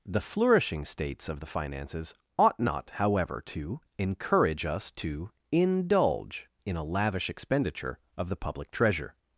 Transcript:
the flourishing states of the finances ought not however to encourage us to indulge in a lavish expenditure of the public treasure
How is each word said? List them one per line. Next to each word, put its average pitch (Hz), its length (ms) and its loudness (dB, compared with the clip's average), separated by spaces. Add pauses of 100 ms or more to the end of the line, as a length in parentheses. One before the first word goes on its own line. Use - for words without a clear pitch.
the 101 160 0
flourishing 208 600 2
states 71 460 -4
of 76 100 -4
the 76 60 -10
finances 73 680 -6 (220)
ought 214 220 4
not 82 360 0
however 101 520 2
to 87 340 -6 (180)
encourage 95 680 2
us 80 260 -2
to 80 380 -6 (220)
indulge 175 1000 2 (160)
in 90 120 -2
a 78 80 -2
lavish 95 440 0
expenditure 98 720 -2 (180)
of 90 120 -4
the 92 80 -2
public 71 340 -6
treasure 87 440 0 (220)